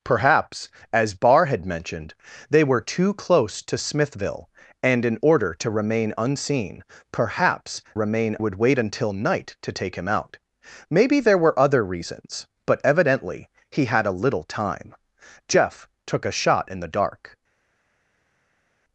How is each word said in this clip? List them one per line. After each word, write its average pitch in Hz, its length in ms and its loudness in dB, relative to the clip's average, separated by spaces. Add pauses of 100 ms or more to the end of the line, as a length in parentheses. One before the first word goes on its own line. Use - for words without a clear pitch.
Perhaps, 127 640 2 (220)
as 110 220 0
Barr 131 320 4
had 127 180 -4
mentioned, 82 520 -8 (340)
they 151 140 4
were 131 180 2
too 185 320 -2
close - 480 0
to - 160 -6
Smithville, 110 720 -4 (320)
and 123 240 2
in 113 160 0
order 139 320 2
to - 160 -6
remain 107 480 0
unseen, 123 680 -4 (280)
perhaps - 800 -2
remain 107 440 -2
would 107 200 -4
wait 120 200 4
until 110 360 -4
night 117 500 -4
to 117 100 -8
take 98 220 -6
him 90 140 -6
out. 101 320 -4 (500)
Maybe 262 300 4
there 208 180 4
were 160 180 4
other 135 300 4
reasons, - 640 -10 (180)
but 123 180 2
evidently 135 640 0 (220)
he 139 160 0
had 110 220 0
a 92 140 -4
little 113 200 0
time. - 540 -8 (520)
Jeff - 400 0 (180)
took - 200 -4
a 98 60 -2
shot 123 400 -2
in 92 80 -10
the 85 80 -8
dark. - 500 -6 (1600)